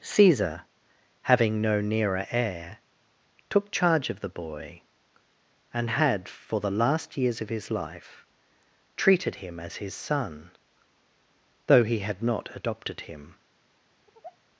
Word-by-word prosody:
Caesar, 190 -8 +5 0.6
having 115 -4 +4
no 110 -1 +2
nearer 105 -2 0
heir, 95 -9 -3 0.7
took 205 0 +2
charge 170 -7 +2
of - - -6
the 100 - -5
boy, 80 -4 -10 0.9
and 120 -1 -2
had, 120 -9 +2
for - - -5
the 100 - -2
last 120 +12 0
years 125 -3 0
of 110 - -6
his 110 -2 -5
life, - - -7 0.7
treated 190 -1 +4
him 85 -3 -11
as 85 +1 -9
his 95 -3 -7
son 90 - -4 1.2
though 120 - +8
he 115 0 -1
had 105 +1 -5
not 115 -3 -1
adopted - - -6
him. 75 +2 -14
110 Hz, 125 wpm, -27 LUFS, 95-125 Hz, 1.2 s, though